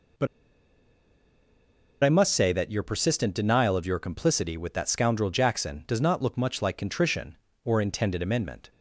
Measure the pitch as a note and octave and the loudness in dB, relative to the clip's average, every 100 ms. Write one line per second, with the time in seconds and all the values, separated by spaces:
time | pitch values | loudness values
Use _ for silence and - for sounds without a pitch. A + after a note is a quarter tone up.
0 | _ _ C#3 _ _ _ _ _ _ _ | _ _ -6 _ _ _ _ _ _ _
1 | _ _ _ _ _ _ _ _ _ _ | _ _ _ _ _ _ _ _ _ _
2 | C#3 E3 G3 - F#2 F2+ - G#2 - G#2+ | 4 6 4 4 2 2 0 -4 -4 -2
3 | - - A2+ F2+ G#2 B2 A2+ F#2 F2+ F2+ | 0 0 -2 0 2 4 4 2 0 -2
4 | F#2 E2+ E3 - E2 E2 E2+ F2+ D#2 - | -4 -2 0 0 -4 -4 -6 -4 -4 0
5 | A#2 A2 G2+ F2+ B2+ - D#2+ D2 - A2+ | 0 2 0 2 0 0 -8 -10 -4 0
6 | D#3 F3+ B2 - B2+ - G2 - G2+ - | 0 0 -2 -2 -4 -2 -4 -2 -6 0
7 | E3+ - D2+ - _ _ B2 A2 G2+ - | 0 0 -8 -18 _ _ 0 0 0 -2
8 | G#2 F2+ F2 A#2+ F2 A1+ - _ | -2 -2 -2 -2 -4 -10 -18 _